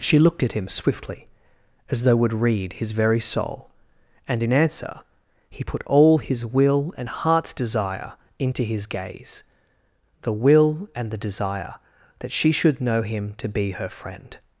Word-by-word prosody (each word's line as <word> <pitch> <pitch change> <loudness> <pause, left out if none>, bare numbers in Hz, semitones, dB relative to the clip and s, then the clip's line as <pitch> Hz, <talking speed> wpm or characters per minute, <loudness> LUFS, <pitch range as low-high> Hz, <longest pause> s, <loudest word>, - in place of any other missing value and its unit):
She 155 - +5
looked 165 +2 +4
at 125 - 0
him 100 -3 -4
swiftly - - -2 0.6
as 120 - -2
though 125 -2 +5
would 115 -1 +1
read 110 -5 -1
his 115 -2 -6
very 110 +1 +2
soul, 110 -1 -2 0.6
and 115 - -2
in 115 +1 0
answer 150 +4 +2 0.5
he - - -9
put - - -7
all 155 +3 +7
his 130 -5 -4
will 140 +5 +2
and 125 - -7
heart's 165 +6 0
desire 110 -6 -2 0.3
into 130 -1 -1
his 110 -2 -3
gaze, 95 -3 -6 0.8
the 110 - -3
will 155 - +4
and 120 -3 -6
the 110 - -6
desire 100 -3 -3 0.4
that - - -9
she 155 - +5
should 150 -3 +2
know 115 -2 0
him 105 -2 -6
to 110 - -5
be 105 -1 -3
her 90 - -7
friend. - - -14
115 Hz, 165 wpm, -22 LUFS, 110-140 Hz, 0.8 s, all